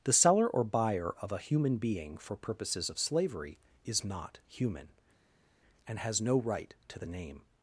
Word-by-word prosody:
The 130 - +1
seller 185 - +9
or 125 - +1
buyer 105 -6 0
of 105 0 -8
a 100 - -2
human 140 +1 +1
being, 95 -10 -4
for - - -9
purposes - - -3
of - - -13
slavery, 150 - -1 0.3
is 110 -2 +1
not 95 -5 -9
human, 115 - -5 1.0
and 110 -2 -7
has 110 -1 0
no 125 +3 +3
right 115 -4 -5
to - - -12
the - - -10
name. 85 -5 -11
110 Hz, 175 wpm, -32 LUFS, 90-125 Hz, 1.0 s, seller